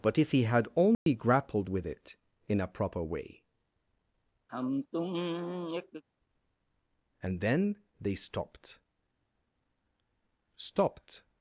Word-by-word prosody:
But 110 +5 +2
if 155 -1 +5
he 135 -3 +6
had 120 -1 +4
only 175 -3 +6
grappled 115 -5 +2
with 95 -2 -2
it - - -10 0.3
in 105 -1 +2
a 90 - -1
proper 90 -2 -3
way!" 80 - -8 3.8
And 90 -1 -3
then 170 - +2 0.2
they 100 -1 -2
stopped - - -6 1.8
stopped. - - -2
110 Hz, 90 wpm, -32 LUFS, 95-140 Hz, 3.8 s, he